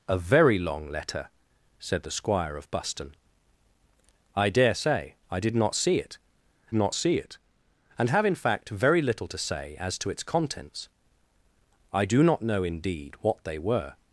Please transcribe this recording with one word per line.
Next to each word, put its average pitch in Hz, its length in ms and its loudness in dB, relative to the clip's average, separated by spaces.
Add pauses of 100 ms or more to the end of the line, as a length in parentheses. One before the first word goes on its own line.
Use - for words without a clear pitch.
"A 95 100 2
very 113 400 6
long 76 320 -4
letter," 76 400 -8 (500)
said - 240 -4
the 80 80 -10
Squire 87 460 -2
of 76 140 -14
Buston. - 440 -8 (1200)
"I 101 140 4
dare 120 240 4
say; 101 420 -2 (140)
I 90 100 -4
did 110 160 0
not 110 200 2
see 180 240 2
it - 180 -10 (580)
not 104 220 2
see 165 260 0
it, - 200 -10 (600)
and 147 120 2
have 208 160 2
in 190 100 2
fact - 340 -2
very 135 320 2
little 113 260 -2
to - 100 -10
say 73 420 -6
as 92 200 -4
to 98 100 -4
its - 140 -8
contents. - 640 -4 (1040)
I 98 140 2
do 120 180 4
not 170 180 4
know, 104 220 0
indeed, 82 580 -4
what 110 220 0
they 78 140 -6
were." 85 360 -2 (180)